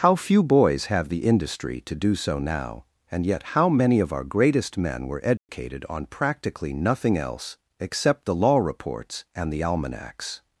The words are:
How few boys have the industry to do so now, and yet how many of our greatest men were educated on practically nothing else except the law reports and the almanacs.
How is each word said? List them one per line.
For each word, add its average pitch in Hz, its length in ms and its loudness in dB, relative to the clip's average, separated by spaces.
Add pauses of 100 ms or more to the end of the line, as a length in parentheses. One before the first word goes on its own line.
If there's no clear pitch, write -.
How 180 140 6
few 196 260 4
boys 131 440 4
have 85 240 -2
the 85 180 0
industry 76 540 0
to - 120 -8
do 98 220 0
so 76 240 -4
now, 69 460 -6 (260)
and 87 120 -2
yet 95 200 -2 (100)
how 165 160 4
many 123 300 4
of 82 120 2
our 69 120 -6
greatest 113 520 2
men 67 300 -2
were 69 180 -6
educated 69 640 -4
on 78 180 -8
practically 107 680 -6
nothing 90 460 0
else 62 360 -10 (240)
except - 460 -2
the 98 80 0
law 113 240 4
reports 71 680 -6 (100)
and 82 180 -4
the 76 80 -2
almanacs. 71 800 -6 (180)